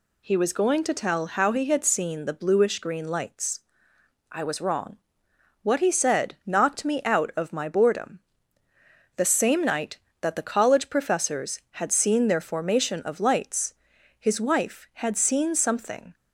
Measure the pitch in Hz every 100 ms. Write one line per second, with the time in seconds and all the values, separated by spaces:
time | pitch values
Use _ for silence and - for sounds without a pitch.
0 | _ _ - 190 175 - 214 302 320 311
1 | 202 170 165 - 196 240 269 294 - -
2 | 175 156 147 156 180 196 202 - 165 160
3 | 160 170 135 _ - - _ _ _ _
4 | _ _ _ 160 160 - 185 151 - -
5 | _ _ _ _ _ _ 208 269 359 -
6 | 254 185 - - - 190 269 277 294 294
7 | - 175 151 - 160 160 156 190 233 -
8 | - 190 _ _ _ _ _ _ _ _
9 | _ - - - 226 320 285 151 156 -
10 | _ _ 165 160 - 208 233 269 - 285
11 | 277 170 - 143 135 - _ - 170 -
12 | 208 226 233 165 - 160 170 233 247 170
13 | - 151 220 262 - - - _ _ _
14 | _ _ 220 214 233 302 - - - -
15 | 233 214 - 262 311 320 240 233 - -
16 | - - _